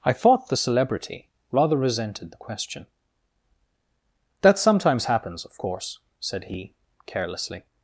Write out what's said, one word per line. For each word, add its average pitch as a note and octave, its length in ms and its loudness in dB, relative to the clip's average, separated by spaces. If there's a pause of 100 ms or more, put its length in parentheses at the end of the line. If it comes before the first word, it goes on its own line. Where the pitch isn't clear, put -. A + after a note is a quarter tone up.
I B2+ 100 2
thought B3+ 340 4
the C3 100 0
Celebrity B2 720 -2 (240)
rather D3+ 240 4
resented A2+ 560 -2
the - 140 -20
question. - 420 -12 (1600)
"That G3 140 8
sometimes F3+ 480 2
happens, G2+ 380 -2
of - 160 -20
course," - 440 -8 (180)
said - 260 -8
he, F#2 300 -12 (320)
carelessly. F2+ 580 -8 (180)